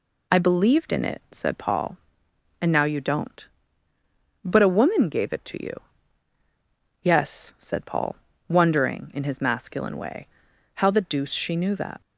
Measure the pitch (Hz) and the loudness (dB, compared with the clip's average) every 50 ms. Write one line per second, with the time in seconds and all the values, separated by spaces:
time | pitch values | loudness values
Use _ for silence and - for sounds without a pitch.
0 | _ _ _ _ _ _ 180 185 175 185 180 175 190 233 269 330 - - - 67 | _ _ _ _ _ _ 2 4 4 4 2 4 4 4 4 2 0 -2 -4 -2
1 | - - - - _ _ - - - 73 - - - - 101 78 - - - _ | -2 -4 -6 -8 _ _ -14 -4 -4 -4 -4 -2 -2 -2 -2 -2 -2 -6 -10 _
2 | _ _ _ _ _ _ _ _ _ _ _ _ 175 175 160 151 147 151 151 143 | _ _ _ _ _ _ _ _ _ _ _ _ -2 2 2 2 2 2 -2 -2
3 | 135 - 143 151 - - _ - - _ _ _ _ _ _ _ _ _ _ _ | -2 -2 -2 -2 -2 -6 _ -20 -20 _ _ _ _ _ _ _ _ _ _ _
4 | _ _ _ _ _ _ _ _ - 180 180 214 208 190 180 196 254 349 453 381 | _ _ _ _ _ _ _ _ -6 2 4 6 6 6 4 4 4 4 4 2
5 | 220 151 - 120 98 - - - _ - - - - - - - _ _ _ _ | 0 2 0 -2 -2 -2 -4 -8 _ -10 -12 -10 -10 -10 -12 -14 _ _ _ _
6 | _ _ _ _ _ _ _ _ _ _ _ _ _ _ _ _ _ _ _ _ | _ _ _ _ _ _ _ _ _ _ _ _ _ _ _ _ _ _ _ _
7 | _ 175 170 151 - - - - - - _ _ - - - - - - - - | _ 2 4 4 2 -2 -12 -18 -20 -20 _ _ -10 -8 -8 -8 -6 -6 -6 -4
8 | - - - _ _ _ _ _ _ _ 165 180 170 170 156 151 131 127 120 - | -4 -4 -8 _ _ _ _ _ _ _ 2 4 4 4 4 2 0 0 -2 -8
9 | - 147 - - 135 143 135 - 139 127 120 120 - - - 135 131 - - - | -12 -10 -10 -6 -6 -6 -6 -2 -2 -2 -2 -2 -6 -10 -10 -8 -8 -8 -8 -8
10 | - - - - - _ _ _ _ _ _ _ _ _ _ - 196 196 196 214 | -10 -10 -12 -12 -16 _ _ _ _ _ _ _ _ _ _ 0 2 2 2 2
11 | 190 _ - 139 139 - - - - - 170 170 180 196 208 175 - - - - | -2 _ -4 -4 -4 -4 -6 -8 -4 -4 -2 -2 -2 -2 -2 -4 -6 -8 -10 -14
12 | _ _ _ | _ _ _